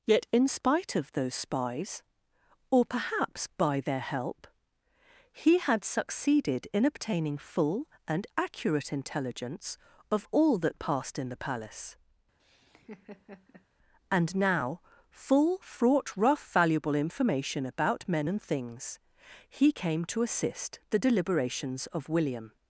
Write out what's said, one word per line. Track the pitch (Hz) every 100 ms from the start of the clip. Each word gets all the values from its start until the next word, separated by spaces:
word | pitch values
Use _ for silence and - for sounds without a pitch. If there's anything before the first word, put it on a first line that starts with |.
Yet, | - 208 -
in | 240
spite | 269 - 262 311 381
of | - 135
those | 151 127
spies, | - - 139 123 123 196 - _ _ _ _ _ _ _
or | 254
perhaps | 233 247 - 427 - - - -
by | 156 139
their | 139 131
help, | 120 139 135 - - _ _ _ _ _ _ _ _
he | - 311 349
had | - 220
succeeded | - - - - - 294 196 127 -
in | 202
obtaining | 269 - - 175 156 147
full | - - 151 202 320 _ -
and | 156 - -
accurate | 359 - - 151 -
intelligence | 143 - 156 131 - 123 147 - - _ _ _
of | 208 -
all | 302 311 202
that | 160 -
passed | - 139 - -
in | 127
the | 127
palace; | 147 120 110 - - - _ _ _ _ _ _ _ _ - 202 - 196 - 196 _ - _ _ _ _ _
and | 185 165 190
now, | 196 170 123 170 _ - _
full | - - 277 311 370
fraught | - - 240 277 - -
rough | 233 294 -
valuable | 180 170 160 156
information | 147 156 - 247 135 143 147 131
about | - 156 240 -
men | 160 147
and | 208
things, | - 143 120 117 - - _ _ - - _
he | - 285
came | - 180 160 170
to | 226
assist | 233 - 156 - - - _
the | 214
deliberations | 254 220 175 170 127 - 135 127 -
of | 165 143
William. | 165 147 120 113 _